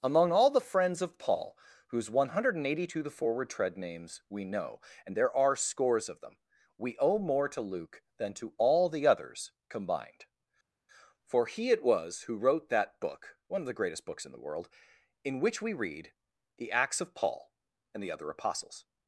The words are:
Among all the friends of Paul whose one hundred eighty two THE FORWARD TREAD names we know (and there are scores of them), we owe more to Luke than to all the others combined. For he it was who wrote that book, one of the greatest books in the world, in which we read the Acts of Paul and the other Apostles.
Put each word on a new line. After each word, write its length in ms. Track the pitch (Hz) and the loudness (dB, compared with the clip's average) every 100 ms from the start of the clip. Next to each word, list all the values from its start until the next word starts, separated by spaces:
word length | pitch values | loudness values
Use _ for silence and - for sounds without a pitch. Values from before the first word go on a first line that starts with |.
Among 280 | 127 156 175 | 4 6 6
all 180 | 180 269 | 6 6
the 120 | 277 | 4
friends 420 | - 190 185 170 | 2 2 2 0
of 160 | 180 _ | -6 _
Paul 380 | - 87 101 _ - - _ | 0 0 -2 _ -20 -20 _
whose 200 | 117 107 | -4 0
one 200 | 120 135 | 2 2
hundred 280 | 185 247 175 | 2 0 0
eighty 300 | 139 151 175 | -2 -2 -2
two 160 | 160 | -4
THE 80 | 147 | -6
FORWARD 400 | - 117 120 127 | -2 -2 0 -4
TREAD 260 | - 95 95 | -2 -2 -2
names 460 | 90 85 85 - _ | -8 -10 -12 -18 _
we 160 | 101 | -8
know 360 | 95 101 71 57 - - | -4 -4 -6 -10 -18 -18
(and 100 | - | -6
there 160 | 98 127 | 0 2
are 240 | 131 135 | 4 4
scores 540 | 135 - - 127 113 107 | 2 -4 0 2 2 0
of 120 | - | -12
them), 180 | - _ _ _ _ | -16 _ _ _ _
we 220 | - 120 117 | -8 -8 2
owe 220 | 143 208 | 2 2
more 280 | 180 139 143 | 2 0 0
to 120 | - | -4
Luke 400 | 104 92 82 - _ _ | -4 -6 -8 -16 _ _
than 160 | 104 | -6
to 220 | 101 117 - | -6 -12 2
all 320 | 120 165 180 | 4 6 4
the 160 | 151 | 4
others 460 | 143 110 65 60 - _ _ | 4 4 0 -14 -16 _ _
combined. 560 | 113 90 82 57 _ - _ _ _ _ _ _ - - _ | -8 -2 -4 -4 _ -20 _ _ _ _ _ _ -20 -20 _
For 220 | _ 123 117 | _ 0 0
he 240 | - 247 | -4 0
it 100 | 233 | 2
was 420 | 123 98 82 90 | 4 2 0 -10
who 140 | - 110 | -8 0
wrote 320 | 123 156 - | 2 2 0
that 300 | 113 101 _ | 0 0 _
book, 400 | 82 69 - _ _ | -6 -6 -18 _ _
one 160 | 190 | -6
of 40 | 135 | -6
the 60 | |
greatest 320 | 107 95 80 | -4 -4 -4
books 220 | - - 73 | -10 -12 -14
in 40 | |
the 100 | 62 | -12
world, 280 | 67 78 87 _ _ _ _ _ | -8 -8 -10 _ _ _ _ _
in 160 | 139 135 | -6 -2
which 220 | 196 - | -2 -2
we 100 | 226 | -6
read 400 | 175 95 76 82 _ _ _ _ _ | -4 -6 -6 -16 _ _ _ _ _
the 120 | 120 | -2
Acts 300 | 120 131 - | 0 0 -2
of 140 | 180 | -6
Paul 360 | - - - - _ _ _ _ | -2 -2 -2 -16 _ _ _ _
and 80 | 104 | -8
the 80 | 95 | -8
other 180 | 76 76 | -6 -8
Apostles. 560 | - 107 78 - - _ _ | -4 -4 -4 -10 -18 _ _